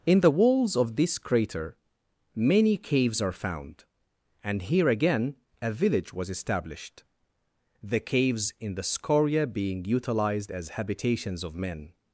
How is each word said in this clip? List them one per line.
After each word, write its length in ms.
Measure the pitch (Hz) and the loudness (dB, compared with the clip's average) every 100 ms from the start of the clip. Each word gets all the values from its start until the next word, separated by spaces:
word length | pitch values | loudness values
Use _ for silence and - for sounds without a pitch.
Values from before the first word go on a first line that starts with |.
In 180 | - 190 | 4 6
the 100 | 175 | 6
walls 440 | 147 240 262 233 | 6 4 4 2
of 200 | 123 117 | 2 0
this 240 | 113 165 - | 2 -2 -2
crater 580 | - 120 107 82 80 - _ _ _ _ _ | 0 0 2 -4 -8 -12 _ _ _ _ _
many 420 | 113 117 196 214 | 0 4 4 4
caves 460 | 202 - 139 123 110 | 2 0 2 2 0
are 100 | 98 | -4
found, 540 | - 98 80 71 - _ _ _ _ _ _ | -2 -6 -6 -10 -18 _ _ _ _ _ _
and 200 | 104 101 | -6 -4
here 260 | 92 180 156 | 0 2 2
again 460 | 110 170 120 127 139 _ _ | 2 2 2 -2 -6 _ _
a 100 | 117 | -6
village 400 | 110 202 113 87 | 0 0 0 -2
was 160 | 92 90 | -8 -6
established, 760 | 90 - 98 82 73 - - _ _ _ _ _ _ _ _ | -6 -4 -4 -4 -12 -14 -20 _ _ _ _ _ _ _ _
the 160 | 104 113 | -4 -4
caves 520 | - 127 131 113 104 - | 0 2 2 0 -6 -6
in 140 | 110 | -6
the 100 | 92 | -6
scoria 600 | - - - 151 151 151 | -6 -8 0 2 2 0
being 400 | 147 104 98 92 | -2 -2 -2 -4
utilized 680 | 90 123 127 110 107 104 104 | -2 -2 0 0 0 -2 -4
as 200 | 92 80 | -8 -8
habitations 720 | - 101 101 123 117 104 87 | -8 -6 -2 -2 -2 -4 -6
of 100 | 85 | -8
men. 380 | 80 92 80 76 _ _ | -6 -6 -8 -14 _ _